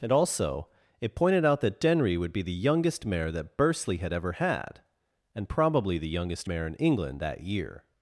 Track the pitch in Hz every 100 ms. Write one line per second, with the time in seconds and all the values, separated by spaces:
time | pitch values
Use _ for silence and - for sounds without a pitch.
0 | 117 135 175 - 80 69 - _ _ _
1 | 113 - 175 190 156 143 110 - 160 170
2 | 113 87 85 98 90 87 123 160 165 -
3 | 107 87 80 80 78 - 151 160 - 87
4 | 85 85 87 85 175 98 - - _ _
5 | _ _ _ 107 101 - 160 156 98 85
6 | 78 87 87 85 - 85 80 78 160 123
7 | 73 69 76 64 90 101 64 50 _ _